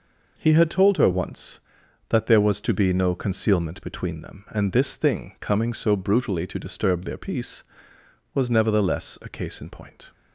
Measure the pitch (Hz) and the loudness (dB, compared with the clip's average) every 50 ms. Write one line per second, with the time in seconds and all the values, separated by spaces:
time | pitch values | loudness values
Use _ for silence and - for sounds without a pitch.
0 | _ _ _ _ _ _ _ _ - 156 156 160 170 165 - 185 190 202 196 - | _ _ _ _ _ _ _ _ 2 4 6 6 4 4 4 4 4 4 4 4
1 | 127 95 85 92 85 - - - - - - - _ _ _ _ _ _ _ _ | 2 4 4 0 -4 -4 -6 -10 -10 -10 -12 -18 _ _ _ _ _ _ _ _
2 | _ _ - 110 - - 113 107 104 104 101 - - - 101 98 101 92 90 92 | _ _ 0 0 4 6 4 6 6 4 2 0 0 -2 0 2 2 2 2 2
3 | 92 90 90 - - 104 90 - - 113 98 87 85 80 90 - - - - - | 2 0 0 0 -2 -4 -4 0 2 2 2 2 2 -4 -8 -10 -12 -12 -8 -4
4 | - 87 82 80 - 50 - 85 - - - 107 101 98 92 120 139 - - - | -6 -4 -4 -6 -12 -14 -16 -18 -18 -6 -2 -2 -2 2 2 0 0 0 -4 -2
5 | - 147 113 73 57 - - _ - - 104 104 113 120 117 - - 110 104 98 | 0 0 0 -2 -8 -14 -16 _ -4 -2 0 0 0 -2 -4 -2 0 0 0 0
6 | 92 101 101 123 123 - 95 85 87 92 - 95 - - - - - 98 90 87 | 2 0 0 0 0 -2 -4 -4 -4 -4 -6 -8 -8 -8 -6 -2 0 0 0 0
7 | 92 87 69 - - - 185 131 120 - - - - _ _ - - - - - | -2 -8 -8 -8 -6 -6 -6 -4 -6 -6 -10 -10 -16 _ _ -20 -20 -20 -20 -20
8 | _ _ _ _ _ _ _ 139 127 120 120 113 110 113 104 107 101 87 73 80 | _ _ _ _ _ _ _ -2 0 2 2 2 2 4 2 2 2 2 0 -2
9 | - - - - - - - - 92 82 - - - 85 - - - - _ - | -4 -8 -10 -10 -12 -14 -8 -8 -8 -8 -6 -10 -10 -12 -12 -14 -16 -18 _ -20
10 | - - _ _ _ _ | -20 -20 _ _ _ _